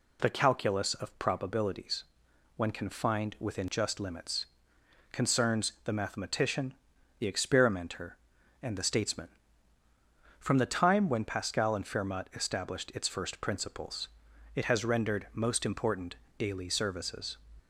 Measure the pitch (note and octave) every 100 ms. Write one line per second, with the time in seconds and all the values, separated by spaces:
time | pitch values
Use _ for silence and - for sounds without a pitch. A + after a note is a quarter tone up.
0 | _ - A#2+ - C3+ B2 A2 G2 G2 -
1 | - - - F2+ F#2+ A2 G#2 F2+ - -
2 | - _ _ _ _ - A2 - G2+ -
3 | A#2+ G#2+ G#2+ - G#2+ F#2+ F#2 - G#2+ -
4 | G2 E2+ - - - _ _ _ _ -
5 | _ - B2 - A#2 A2 - - - G#2+
6 | G2 - F#2 - C3+ - C3 - _ _
7 | _ _ G#2 - - C3+ B2 F#2 E2+ -
8 | F2 - _ _ _ _ B2+ G2 - A#2
9 | G2+ - E2+ _ _ _ _ _ _ _
10 | _ _ - - - C3+ A#2+ - F3+ G3+
11 | F#3+ A#2 G#2+ A2 - - A2 G#2 F#2+ A2
12 | G2 F#2 - - - G2+ F2+ F#2 - -
13 | - - F2 - - G2 - - D#2 -
14 | - - - - - - - A#2 A2+ A#2
15 | A2 G#2 - A2 A2+ A#2 A2+ G2+ A2+ F#2+
16 | F2 - - _ G#2+ F#2+ F#2 - G#2+ F2+
17 | - - - - - -